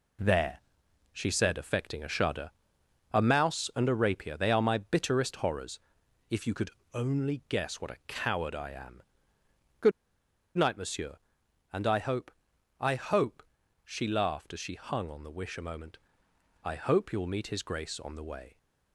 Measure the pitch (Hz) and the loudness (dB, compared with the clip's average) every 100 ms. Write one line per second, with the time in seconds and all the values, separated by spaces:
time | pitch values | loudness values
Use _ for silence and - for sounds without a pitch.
0 | _ - 98 90 73 - _ _ _ _ | _ 0 4 6 4 -4 _ _ _ _
1 | _ - 101 - 95 - - 98 - 76 | _ -2 0 4 2 2 -2 -2 -2 -8
2 | 76 - 85 82 78 _ _ _ _ _ | -6 2 2 2 -8 _ _ _ _ _
3 | _ 110 110 143 160 - - - 165 117 | _ 4 6 6 4 0 -4 0 2 4
4 | 110 92 - 76 98 113 113 113 101 170 | 2 2 -4 -2 2 4 4 0 2 0
5 | - 131 127 - 92 73 65 - _ _ | 2 2 0 0 -2 -2 -8 -14 _ _
6 | _ _ _ 113 - 104 104 _ _ 120 | _ _ _ -4 -2 -2 -4 _ _ -4
7 | 127 139 139 143 _ 110 76 - - 62 | 0 0 0 -4 _ -2 0 -6 -10 -10
8 | - - - 92 78 73 71 67 64 62 | -10 -4 0 0 -2 -4 -8 -10 -14 -16
9 | - _ _ _ _ _ _ _ 220 - | -20 _ _ _ _ _ _ _ 2 2
10 | _ _ _ _ _ 180 143 104 92 - | _ _ _ _ _ 2 2 0 -6 -6
11 | 73 - _ _ _ _ _ 95 107 107 | -8 -10 _ _ _ _ _ -2 2 2
12 | 131 127 - _ _ _ _ _ 131 131 | 0 -4 -4 _ _ _ _ _ -2 -2
13 | - 208 123 - - _ _ _ - - | 2 2 2 -2 -20 _ _ _ -14 -4
14 | 113 107 95 73 - 85 - 87 - 131 | 0 2 0 -2 -10 -10 -8 -10 -4 -4
15 | 85 73 76 80 92 - 85 80 80 - | -4 -8 -10 -8 -8 -6 -8 -8 -12 -18
16 | _ _ _ _ _ _ 85 80 - 175 | _ _ _ _ _ _ -6 -4 2 2
17 | - 107 90 101 - 101 - 82 78 - | 2 -4 -2 -4 -4 -8 -4 -6 -6 -8
18 | 71 78 78 67 64 _ _ _ _ | -10 -10 -8 -10 -12 _ _ _ _